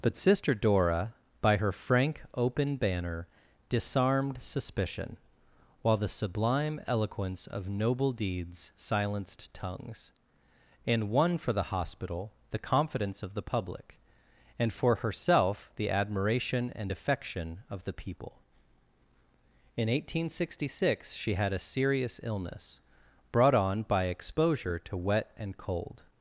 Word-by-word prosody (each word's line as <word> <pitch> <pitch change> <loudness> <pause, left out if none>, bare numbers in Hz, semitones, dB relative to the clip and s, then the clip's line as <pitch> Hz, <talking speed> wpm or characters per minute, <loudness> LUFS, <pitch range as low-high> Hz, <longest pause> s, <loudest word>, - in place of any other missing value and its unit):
But - - +1
Sister 190 -8 +5
Dora, 100 -1 +3 0.3
by 105 -2 +6
her 105 -1 +1
frank, 130 +8 +2
open 135 +3 +1
banner, 85 -7 -2 0.4
disarmed 135 +2 +2
suspicion, - - -2 0.6
while 110 -1 +4
the 105 -1 -2
sublime 120 - +1
eloquence 100 -5 -2
of 100 -2 -7
noble 120 +7 +1
deeds 90 -6 -4
silenced 100 -2 -2
tongues, - - -8 0.7
and 115 -3 +2
won 155 +9 +4
for 140 - -1
the 100 -5 0
hospital 90 +5 -5 0.2
the - - -3
confidence 105 -10 0
of 100 0 -8
the 105 - -3
public, - - -5 0.6
and 115 -1 +1
for 120 +1 +3
herself 100 0 +2
the 105 - -2
admiration 105 +5 +1
and 100 -3 -4
affection 85 -1 -3
of 95 -2 -9
the - - -4
people. - - -12 1.3
In 115 -1 0
eighteen 165 +6 0
sixty 160 -3 -3
six - - +1
she - - -2
had 100 -2 +1
a 95 - -1
serious 130 +5 +2
illness, 100 -7 -6 0.5
brought 125 +3 +7
on 100 -1 +3
by 100 -4 +2
exposure 95 - +1
to 90 +3 -8
wet 100 +4 +1
and 100 -3 -8
cold. 90 -4 -6
105 Hz, 130 wpm, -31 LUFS, 95-125 Hz, 1.3 s, brought